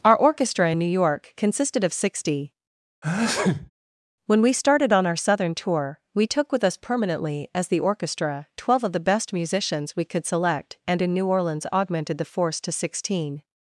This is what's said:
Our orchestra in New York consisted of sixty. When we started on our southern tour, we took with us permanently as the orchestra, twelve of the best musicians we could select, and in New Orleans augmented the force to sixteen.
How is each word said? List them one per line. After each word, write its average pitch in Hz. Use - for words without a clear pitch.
Our 220
orchestra 240
in 165
New 175
York 175
consisted 214
of 175
sixty. 147
When 214
we 247
started 277
on 190
our 170
southern 196
tour, 151
we 214
took 294
with 240
us 185
permanently 160
as 180
the 170
orchestra, 156
twelve 254
of 180
the 165
best 202
musicians 170
we 170
could 170
select, 170
and 180
in 180
New 185
Orleans 175
augmented 170
the 156
force 170
to 170
sixteen. 156